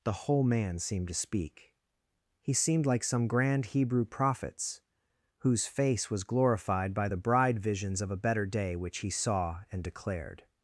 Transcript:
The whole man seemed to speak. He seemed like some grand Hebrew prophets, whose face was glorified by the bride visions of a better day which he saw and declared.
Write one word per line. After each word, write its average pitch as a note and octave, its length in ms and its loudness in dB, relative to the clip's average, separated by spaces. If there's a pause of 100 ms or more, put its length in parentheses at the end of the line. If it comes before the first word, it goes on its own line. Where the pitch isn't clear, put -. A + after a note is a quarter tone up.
The A2 80 0
whole C#3+ 320 0
man A2 360 0
seemed F2+ 300 -2
to F2 40 -6
speak. - 640 -6 (680)
He C#3 120 -2
seemed D#3+ 320 2
like B2 180 2
some A#2+ 240 2
grand C3 400 2
Hebrew B2 380 2
prophets, - 760 -4 (580)
whose B2 280 2
face C3+ 420 0
was G2+ 140 -2
glorified G#2 680 0
by G2+ 140 0
the G2+ 120 -2
bride A#2+ 420 2
visions G2 420 -2
of G2 80 -4
a G2+ 60 -4
better G#2+ 300 0
day G2 300 -2
which F2 240 -6
he G2+ 100 -4
saw F2+ 520 -2 (100)
and F2+ 120 -6
declared. F2 600 -8 (200)